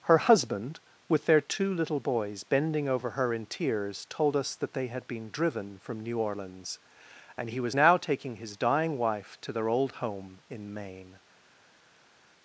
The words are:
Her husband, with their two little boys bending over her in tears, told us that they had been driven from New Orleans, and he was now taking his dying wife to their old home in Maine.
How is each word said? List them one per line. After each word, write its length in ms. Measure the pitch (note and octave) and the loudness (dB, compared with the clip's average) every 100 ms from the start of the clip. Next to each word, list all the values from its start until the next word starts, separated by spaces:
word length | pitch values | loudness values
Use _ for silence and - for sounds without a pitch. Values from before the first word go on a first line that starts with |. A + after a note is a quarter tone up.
Her 120 | - D#3+ | 6 6
husband, 600 | - G#3+ A#2 G#2 A#2+ E3 _ - _ | 8 6 6 -4 -6 -10 _ -20 _
with 180 | F#3 | 2
their 160 | - D#3 | 6 4
two 300 | - - G3 | 4 -2 -2
little 280 | F3+ D#3+ D3 | 0 -2 -2
boys 440 | B2 A#2+ G#2 G2+ | 0 0 -2 -8
bending 440 | - C#3 D#3+ D3+ C#3+ | 0 2 2 0 0
over 240 | B2+ A#2 | -2 -2
her 240 | B2+ B2 | -2 0
in 100 | A#2 | 0
tears, 600 | G#2 - D#3 G#2+ G2+ G2 | -6 -4 -2 0 -2 -8
told 300 | - - D3+ | -12 0 2
us 200 | C#3 C3 | 2 -2
that 180 | - C#3 | -6 -6
they 140 | C3+ B2+ | -4 -4
had 200 | B2+ - | -6 -8
been 220 | A#2 A2 | -8 -8
driven 480 | C3+ E3 A#2 G2+ G2 | -2 -2 0 -8 -12
from 240 | - A2 | -8 -8
New 180 | A2 A#2 | -4 -2
Orleans, 600 | G#2+ G2+ F#2+ F#2 F2+ - _ - - - - - | -2 -4 -8 -12 -12 -12 _ -20 -20 -20 -16 -10
and 120 | A#2 | -6
he 100 | B2 | -4
was 160 | A#2+ | -2
now 240 | C3+ D#3 F3 | 6 6 6
taking 400 | - C#3 C3+ G#2 | 2 -4 -4 -10
his 200 | A2 G2+ | -12 -2
dying 400 | A#2+ C#3+ E3 C#3 | 2 2 0 0
wife 400 | A#2 G#2 F#2+ - | 0 -2 -8 -14
to 100 | - | -6
their 160 | A2+ A2 | -2 0
old 260 | A#2+ C3+ | 2 0
home 460 | - A#2 G2+ F#2+ F#2 _ | -2 -6 -6 -12 -18 _
in 240 | A#2 G#2 | -12 -8
Maine. 460 | G#2 G2 F#2 F#2 F#2+ _ - _ - - - - _ _ _ _ _ | -8 -10 -12 -16 -20 _ -20 _ -20 -20 -20 -20 _ _ _ _ _